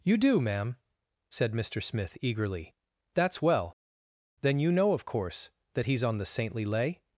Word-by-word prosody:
You 210 Hz, +5 st, +5 dB
do, 260 Hz, -1 st, +5 dB
ma'am?" 105 Hz, +2 st, -2 dB, 0.5 s
said 115 Hz, -2 st, 0 dB
Mister 115 Hz, -1 st, -2 dB
Smith 100 Hz, -3 st, -4 dB
eagerly: 105 Hz, -9 st, -3 dB, 0.4 s
that's 180 Hz, +1 st, +2 dB
well. 155 Hz, -, +3 dB, 0.7 s
Then 140 Hz, 0 st, +3 dB
you 155 Hz, +4 st, +3 dB
know, 195 Hz, +3 st, +5 dB
of -, -, -3 dB
course, -, -, -4 dB, 0.2 s
that -, -, 0 dB
he's 130 Hz, -2 st, +1 dB
on 115 Hz, -2 st, +1 dB
the 100 Hz, -, -3 dB
saintly 110 Hz, 0 st, 0 dB
lay? 115 Hz, +11 st, -1 dB
120 Hz, 165 wpm, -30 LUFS, 105-170 Hz, 0.7 s, You